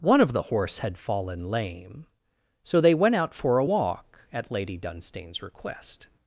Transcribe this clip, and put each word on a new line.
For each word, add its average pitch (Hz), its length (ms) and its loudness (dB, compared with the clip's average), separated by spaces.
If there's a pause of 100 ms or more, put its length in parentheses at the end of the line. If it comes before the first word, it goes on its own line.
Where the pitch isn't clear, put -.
One 220 180 6
of 160 140 6
the 104 100 0
horse 101 360 0
had 98 180 -4
fallen 92 540 -4
lame, 98 560 -6 (560)
so 170 180 2
they 170 140 8
went 202 180 4
out 165 220 -2
for 123 240 2
a 135 60 2
walk, 139 720 -2
at 117 200 -8
Lady 98 260 -6
Dunstane's 85 640 -10
request. - 680 -14 (180)